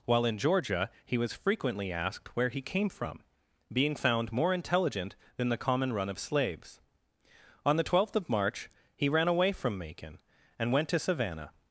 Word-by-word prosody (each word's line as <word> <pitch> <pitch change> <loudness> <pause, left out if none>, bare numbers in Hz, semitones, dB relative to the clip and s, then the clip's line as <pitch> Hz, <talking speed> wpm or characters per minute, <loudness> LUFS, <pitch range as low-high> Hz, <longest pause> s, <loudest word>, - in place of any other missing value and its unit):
While 120 0 +4
in 115 -2 +1
Georgia 115 - +2 0.2
he 125 - 0
was 120 0 -1
frequently 125 - -1
asked 90 +3 -4
where 125 +1 +2
he 135 +2 -5
came 190 +9 0
from, - - -8 0.5
being 145 +4 +2
found 115 -5 +1
more 160 +11 +2
intelligent 175 - 0 0.2
than 125 -1 0
the 120 - +1
common 130 0 0
run 100 -2 -1
of 100 - -6
slaves. 135 - -2 0.9
On 145 +2 +5
the 165 - +3
twelfth 190 +6 +2
of 205 -6 0
March 100 -4 0 0.3
he 140 - +1
ran 160 +3 +4
away 180 +3 +4
from 125 - -2
Macon 80 -2 -12 0.4
and 120 +2 0
went 150 +3 +3
to 170 - +2
Savannah. 100 - -2
125 Hz, 180 wpm, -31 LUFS, 100-165 Hz, 0.9 s, On